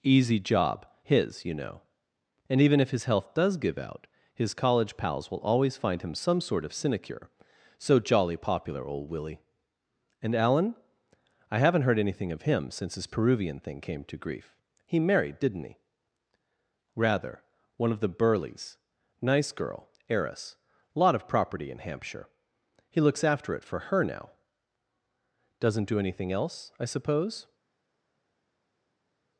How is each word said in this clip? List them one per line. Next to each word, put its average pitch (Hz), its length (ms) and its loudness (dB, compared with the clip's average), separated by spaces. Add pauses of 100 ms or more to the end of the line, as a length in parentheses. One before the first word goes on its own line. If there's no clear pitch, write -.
"Easy 131 360 6
job, 90 480 0 (160)
his, 107 420 2
you 87 80 -4
know. 64 280 -8 (680)
And 135 120 4
even 143 200 8
if 131 100 2
his 123 140 -4
health 104 280 0
does 185 240 0
give 98 200 -2
out, 57 300 -12 (260)
his 113 220 -4
college 120 420 2
pals 76 320 -4
will - 120 -6
always 127 360 0
find 90 240 -2
him 85 140 -8
some 175 260 0
sort 87 240 -4
of - 80 -10
sinecure. - 560 -6 (480)
So 135 220 4
jolly 95 380 2
popular, 80 500 -4
old 71 220 -6
Willie!" 78 320 -8 (800)
"And 113 140 -2
Alan? 139 420 2 (760)
I 107 80 0
haven't 160 220 4
heard 123 180 4
anything 98 320 -2
of 78 120 -8
him 95 280 0
since - 240 -8
his 92 120 -8
Peruvian 107 520 0
thing 69 220 -10
came 71 240 -8
to - 120 -12
grief. - 400 -10 (300)
He 165 140 0
married, 143 380 0
didn't 95 260 -2
he?" 50 120 -16 (1200)
"Rather! 104 480 0 (320)
One 117 160 0
of 104 100 -2
the 107 80 2
Burleys. 87 680 0 (440)
Nice 139 300 0
girl, - 380 -8 (200)
heiress; - 480 -4 (380)
lot 165 200 4
of 104 120 -4
property 80 440 -2
in 62 80 -12
Hampshire. - 480 -12 (640)
He 165 120 0
looks 147 240 2
after 147 280 -2
it - 120 -6
for - 140 -8
her 185 260 0
now." 60 260 -8 (1300)
"Doesn't 110 300 0
do 107 100 0
anything 95 320 -4
else, 110 480 -6
I 120 60 -6
suppose?" 151 640 -4 (1900)